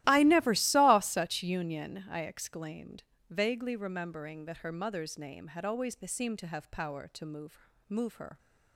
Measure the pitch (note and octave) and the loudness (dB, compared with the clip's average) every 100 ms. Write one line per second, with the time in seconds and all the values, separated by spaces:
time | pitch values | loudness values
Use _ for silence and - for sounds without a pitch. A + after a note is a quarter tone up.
0 | - C#4+ D4 E4+ B3+ G3+ - C#4+ C#4 G#3+ | 8 8 8 8 6 2 4 6 8 8
1 | - F#3 F3 - F3+ F3+ E3+ D#3 D3+ G3 | 6 -2 -2 -4 -2 -4 -2 -6 -8 -10
2 | F#3+ E3+ D#3 - - E3 D#3+ E3 - - | -8 -8 -8 -10 -12 -10 -10 -12 -16 -18
3 | _ _ _ E3+ G#3+ A#3+ B3 A#3 G3+ F#3 | _ _ _ 0 0 0 -4 -4 -4 -4
4 | E3+ D#3+ D3+ D#3 D#3 E3 E3 E3 G#3+ F#3+ | -6 -8 -10 -10 -10 -8 -8 -6 -6 -6
5 | D#3 - D3 F2+ D3+ E3+ G3 A#3 B3+ - | -8 -10 -12 -12 -12 -8 -4 -2 -4 -6
6 | F#3 - A#3+ G#3+ E3+ D#3+ _ - D#3 C#3 | -10 -4 -4 -4 -8 -10 _ -8 -6 -8
7 | - - D#3+ D3+ D3+ _ _ _ _ G3+ | -12 -12 -10 -10 -12 _ _ _ _ -4
8 | A#3+ - - - _ _ _ | -4 -8 -16 -16 _ _ _